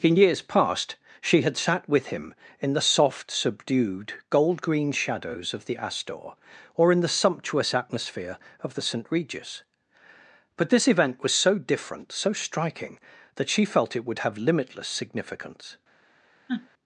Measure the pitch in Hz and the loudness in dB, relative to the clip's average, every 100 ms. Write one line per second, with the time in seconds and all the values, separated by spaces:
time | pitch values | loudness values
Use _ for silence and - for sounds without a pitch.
0 | 165 165 190 147 - 202 98 90 - - | 6 6 6 4 2 2 2 0 -6 -12
1 | _ - - 165 135 - - 180 - 143 | _ -10 2 4 4 0 0 -2 2 0
2 | - - 76 - - _ 139 143 - - | 0 -10 -10 -18 -20 _ -2 0 2 4
3 | 143 - - - 127 104 - 131 110 95 | 4 2 -10 -4 -4 -4 0 0 0 -4
4 | 107 - _ 143 156 170 - 151 147 131 | -10 -14 _ 2 2 0 -2 0 0 -2
5 | - 107 85 82 87 104 - 117 104 - | -4 -4 -6 -8 -8 -8 -8 -6 -6 -8
6 | - - 82 - - - - - 170 180 | -8 -10 -12 -18 -20 -20 -10 2 4 4
7 | 170 - 196 147 - 147 127 127 - 117 | 2 2 2 0 -4 -2 0 -2 -2 -8
8 | - - 90 92 - - 143 - - 117 | -8 -10 -10 -12 -18 -12 -10 -6 -6 -6
9 | 110 165 147 82 - - _ _ _ _ | -4 -4 -4 -12 -14 -18 _ _ _ _
10 | - - - _ _ - 165 240 269 175 | -20 -20 -20 _ _ -4 2 4 4 4
11 | 143 127 - - 185 202 131 135 - - | 2 0 -2 2 2 2 0 -2 -2 -14
12 | 92 - 196 214 - - 160 - 151 - | -10 -4 -2 -2 -6 -4 -4 -6 -14 -14
13 | - - - - 143 - 208 156 113 120 | -20 -20 -20 -6 0 2 4 2 2 -4
14 | 117 110 123 104 120 165 - - - - | -6 -4 -4 0 0 0 -2 -10 -10 -8
15 | 104 110 - - - - - - _ _ | -6 -8 -8 -12 -14 -16 -20 -20 _ _
16 | _ _ _ _ _ 247 - _ | _ _ _ _ _ -8 -8 _